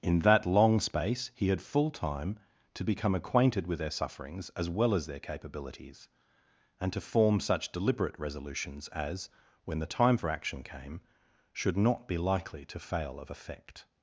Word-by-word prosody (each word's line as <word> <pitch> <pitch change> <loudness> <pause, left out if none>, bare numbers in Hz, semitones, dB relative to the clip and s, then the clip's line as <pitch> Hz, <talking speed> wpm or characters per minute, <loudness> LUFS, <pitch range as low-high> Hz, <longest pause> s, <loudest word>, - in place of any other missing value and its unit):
In 85 -1 +3
that 105 +5 +7
long 110 +5 +6
space 120 +10 -1
he 100 -6 0
had 95 - +1
full 145 +2 +1
time 85 - -5 0.3
to - - -6
become 105 -2 +1
acquainted 110 +1 +3
with 85 -2 -2
their 80 -2 -3
sufferings 80 +3 -6
as 85 -1 -3
well 110 +5 +3
as 80 -6 -1
their 70 -3 -9
capabilities, 70 -2 -11 0.7
and 95 0 -2
to - - -3
form 110 -2 +4
such - - -1
deliberate - - -1
resolutions 70 0 -6
as, 85 +5 -6 0.4
when 80 - -4
the 80 - -3
time 120 +8 +4
for 85 -8 -1
action 80 -1 -4
came, 70 +5 -12 0.5
should - - -1
not 120 +3 +2
be 90 - -2
likely 90 -4 -2
to - - -10
fail - - -5
of - - -13
effect. - - -13
90 Hz, 170 wpm, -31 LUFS, 75-110 Hz, 0.7 s, that